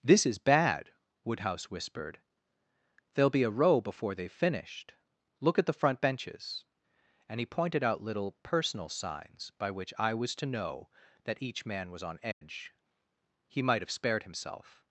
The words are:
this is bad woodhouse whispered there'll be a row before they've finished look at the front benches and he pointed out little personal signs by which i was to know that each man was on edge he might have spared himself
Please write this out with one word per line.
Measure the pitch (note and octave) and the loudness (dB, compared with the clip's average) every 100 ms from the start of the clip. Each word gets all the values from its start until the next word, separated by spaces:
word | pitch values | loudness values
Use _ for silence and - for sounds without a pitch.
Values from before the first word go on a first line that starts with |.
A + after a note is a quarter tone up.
this | B2 G3+ | 8 8
is | - - | 6 2
bad | - D3 E3 D2 - _ _ _ | 6 6 6 0 -6 _ _ _
woodhouse | A2+ A2+ F#2+ F2 - | -6 -2 -2 -4 -8
whispered | F2 - E2 D2+ - _ _ _ _ _ _ _ _ _ | -8 -8 -8 -10 -12 _ _ _ _ _ _ _ _ _
there'll | - C#3 | 2 4
be | C3+ | 4
a | A#2 | 0
row | G#2+ E3+ C#3 | 4 6 6
before | G#2 - G#2+ | 2 -4 -4
they've | F#2 F2+ | -4 -8
finished | - F3 A#2 - - - _ _ _ _ _ | 0 0 0 -8 -16 -18 _ _ _ _ _
look | C#3+ F3 | 2 2
at | F3+ | 0
the | D3 | 2
front | C#3+ C#3 | 2 4
benches | C3+ C3 - - - - _ _ _ _ _ _ - | 0 0 -8 -12 -14 -14 _ _ _ _ _ _ -8
and | A2 | -6
he | |
pointed | A#2 - E3+ D#3+ | -4 -2 0 2
out | B2 F#2 | 2 0
little | G#2 G#2 G2+ - | -2 -4 -4 -8
personal | - E3 - A2 D#2+ | -2 0 0 -6 -8
signs | - F#2 D2 - - - _ | -6 -6 -8 -12 -16 -18 _
by | G2+ | -6
which | F#2+ F#2 - | -4 -8 0
i | A2 | 0
was | A2+ A#2+ - | 0 -4 -4
to | C#3+ | -4
know | A#2+ F2 C2+ - _ - _ | -2 -4 -6 -12 _ -20 _
that | - A2 | -6 -6
each | B2+ - - | -6 -8 -6
man | G2 F2+ | -6 -6
was | F2 | -8
on | F2 E2 | -8 -8
edge | A2+ - D2+ - - _ _ _ _ _ _ _ _ | -8 -8 -12 -16 -16 _ _ _ _ _ _ _ _
he | C#3 | -2
might | C3 A2+ | 2 0
have | F#2 | -2
spared | - A#2+ A2 | -4 -2 -2
himself | G2 E2 - - - - _ | -4 -12 -10 -12 -16 -20 _